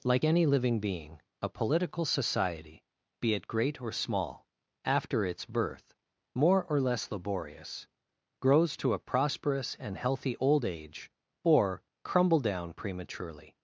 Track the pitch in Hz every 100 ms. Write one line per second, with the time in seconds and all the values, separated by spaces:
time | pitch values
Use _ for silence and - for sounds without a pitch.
0 | 120 127 156 170 160 139 120 113 101 90
1 | 76 82 _ _ 101 - 113 160 170 -
2 | 165 - - 113 92 80 78 78 _ _
3 | _ _ 117 104 - 113 131 147 120 -
4 | - 101 80 67 _ _ _ _ - 139
5 | - 120 95 87 - 117 90 - _ _
6 | _ _ _ 127 156 190 - 147 131 120
7 | - 101 98 95 78 78 - - - _
8 | _ _ _ _ 131 147 170 - 131 98
9 | - 131 139 - 147 139 - - 123 95
10 | 127 135 131 120 131 151 113 82 78 -
11 | - _ _ _ 170 147 101 92 _ _
12 | - 180 180 160 113 92 85 - 101 92
13 | 90 - 87 78 82 _